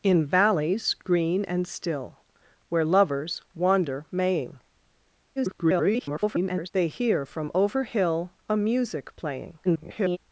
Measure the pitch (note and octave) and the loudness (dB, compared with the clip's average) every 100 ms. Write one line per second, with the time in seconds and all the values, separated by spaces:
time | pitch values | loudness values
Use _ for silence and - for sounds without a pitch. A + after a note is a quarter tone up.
0 | G3 F3+ C#3+ F3+ G#3 F3 D#3 A3 - - | 6 4 4 4 4 2 0 -2 -2 -4
1 | - F3 E3 F#3 G3+ F3+ F3+ - F3 D3 | 0 0 2 0 0 -2 -4 -6 -6 -4
2 | A#2+ - _ _ _ _ _ E3+ D#3 F#3 | -6 -14 _ _ _ _ _ 0 4 4
3 | F#3 C#3 D#3+ - _ D#3+ F3+ F#3+ D#3 C3+ | 4 0 -6 -12 _ -2 2 2 0 -4
4 | D3+ F3+ F#3 F3+ B2+ C3 _ _ _ _ | -6 -2 0 0 -4 -12 _ _ _ _
5 | _ _ _ C4+ B3+ - E3 F3 E3 A#3 | _ _ _ -4 -4 0 0 2 2 0
6 | - D3 G#3+ F3 F#3 F3+ F3 F#3+ E3 - | -2 -2 -2 0 -2 -2 -2 -2 -2 0
7 | A#3+ E3+ C#3 E3 D3+ F#3 G3+ C4 B3+ A3+ | 0 0 -2 -6 -2 0 0 0 -2 0
8 | F3+ E3 F3+ _ - G#3+ G#3 B3 B3 D#3 | 0 0 -4 _ -4 -2 0 0 -2 -6
9 | - - D#3 C3 - E3 F#3 E3 D#3 - | -10 -10 -8 -6 -10 -4 0 0 -2 -2
10 | F#3 F3+ _ | -2 -2 _